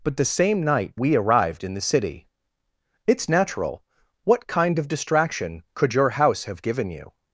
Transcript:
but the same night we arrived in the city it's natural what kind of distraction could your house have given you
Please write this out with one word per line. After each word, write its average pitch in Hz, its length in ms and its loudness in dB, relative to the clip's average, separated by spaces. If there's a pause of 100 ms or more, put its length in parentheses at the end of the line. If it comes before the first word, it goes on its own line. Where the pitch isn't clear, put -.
but 139 140 -2
the 139 80 2
same 190 380 0
night 139 340 0
we 139 180 2
arrived 101 480 2
in 95 100 -6
the 98 60 -6
city 101 480 -2 (800)
it's 254 240 0
natural 160 520 -2 (420)
what 240 220 2
kind 170 320 0
of 147 120 -4
distraction 151 760 -2 (100)
could 127 200 0
your 131 160 4
house 123 340 2
have 98 180 -10
given 113 280 -4
you - 240 -14 (200)